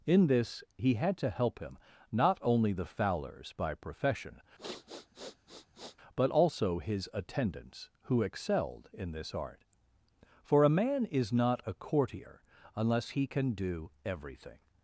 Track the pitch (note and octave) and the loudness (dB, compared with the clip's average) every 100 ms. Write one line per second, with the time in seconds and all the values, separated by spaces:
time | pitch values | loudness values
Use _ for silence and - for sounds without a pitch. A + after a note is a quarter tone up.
0 | - F#3 E3+ B2+ A#2 - - - B2+ A2 | 6 6 6 4 2 -8 -18 -2 0 2
1 | E3+ G3 B2+ - B2 - C#2 C2+ - - | 0 -2 -4 0 -2 -2 -14 -14 -20 -20
2 | - G#2+ D#3+ F#3+ B2 A#2+ A2 F#2 E2 - | -6 2 2 2 2 4 4 0 -4 -2
3 | G#2 F2 C2+ - - - E2+ D2+ - - | 0 0 -4 -12 -16 -6 -4 -4 -10 -2
4 | C#3 B2+ - A#1+ _ - - - - - | -2 -2 -8 -16 _ -16 -14 -14 -14 -18
5 | - - - - _ - _ - - - | -18 -16 -16 -16 _ -20 _ -20 -20 -20
6 | - - B2+ D3 E3+ - G2 F2 E2 G2+ | -10 -2 2 4 4 2 0 0 -2 -4
7 | - G#2+ F#2 - A2+ D#2 - - - _ | -4 -8 -4 -2 -2 -2 -14 -20 -20 _
8 | - B2 G2 - - G3 C#2+ A#1 - - | -2 0 0 -4 -2 -2 -2 -8 -16 -8
9 | F2+ D#2 - F2+ C2+ - _ _ _ _ | -6 -6 -6 -6 -6 -10 _ _ _ _
10 | _ _ _ _ - D3 D3 D#3+ B3 C#4 | _ _ _ _ 2 6 6 6 2 0
11 | A3+ C3+ G#2+ A#2+ A#2+ B2 - - - D3+ | 0 0 2 2 2 0 -4 -10 0 0
12 | B2+ - - - _ - - - A2+ A#2 | 0 -4 -14 -20 _ -20 -12 -2 0 0
13 | - C#3 C3+ C#3+ C3+ G2 F#2 E2+ D#2 _ | -2 -4 -2 -2 -2 -2 -2 -4 -8 _
14 | G#2+ F2 C#2+ C2 - B1+ _ _ | -8 -6 -8 -14 -18 -20 _ _